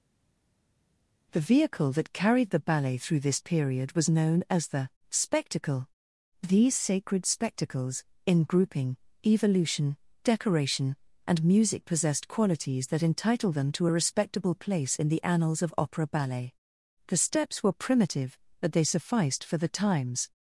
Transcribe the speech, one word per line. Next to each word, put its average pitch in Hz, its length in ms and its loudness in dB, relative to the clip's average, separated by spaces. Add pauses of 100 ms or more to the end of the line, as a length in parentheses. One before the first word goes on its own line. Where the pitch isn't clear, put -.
(1300)
The 175 220 0
vehicle 254 380 2
that 151 200 -2
carried 233 380 2
the 170 80 0
ballet 139 400 0
through 147 220 -2
this 135 200 0
period 131 540 -2
was 165 160 2
known 160 400 4
as 175 160 0
the 135 240 -4 (220)
"spectacle." - 760 -2 (540)
These 208 320 4
sacred 190 500 -2
spectacles, - 800 -4 (220)
in 170 160 4
grouping, 147 560 0 (260)
evolution, 185 720 2 (280)
decoration 147 720 0 (320)
and 160 160 2
music, 196 420 2
possessed 156 420 -2
qualities 147 600 -2
that 160 160 -2
entitle 208 480 0
them 139 220 -2
to 175 120 -2
a 170 60 2
respectable 175 640 -2
place 165 420 -4
in 151 140 0
the 160 120 0
annals 165 400 0
of 165 140 -4
opera 160 300 -2
ballet. 127 480 -4 (540)
The 175 100 0
steps - 440 -2
were 196 220 -2
primitive, 156 540 0 (240)
but 165 100 0
they 165 120 2
sufficed 160 600 0
for - 140 -4
the 160 100 -2
times. 147 640 -2 (160)